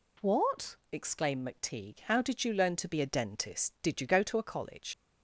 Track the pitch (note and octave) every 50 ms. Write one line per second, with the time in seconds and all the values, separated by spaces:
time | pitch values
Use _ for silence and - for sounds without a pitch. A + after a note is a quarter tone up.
0 | _ _ _ - - G3 G3+ C4+ G#4 C5+ C5+ - - - - _ _ _ - D3+
1 | - - - - E3 D3 C#3 C3 B2+ B2+ - _ - - - A2+ G2 G#2 - -
2 | - - A3 B3+ B3 C#4 B3 - - A#3 G#3+ F#3+ F#3 F3+ F3 - - F3 - D3+
3 | C#3 C3+ - C#3 A#2 G2+ G#2 - - G#2 F2 - - - _ _ - E3+ C#3 -
4 | C3+ A#2+ F#3 F#3+ G3+ - - A3 A3 - - D3 A#2 - - - - - - _
5 | _ _ _ _